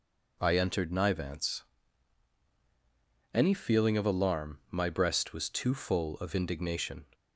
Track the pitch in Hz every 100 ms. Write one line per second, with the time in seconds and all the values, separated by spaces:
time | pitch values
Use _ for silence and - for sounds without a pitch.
0 | _ _ _ _ 87 87 92 - 85 90
1 | 101 82 69 76 - - _ _ _ _
2 | _ _ _ _ _ _ _ _ _ _
3 | _ _ _ 104 165 190 - 110 110 107
4 | 104 92 95 82 76 73 _ 90 87 80
5 | 87 - - 85 - - 123 135 - 90
6 | 80 - 90 95 90 82 85 85 - 78
7 | - _ _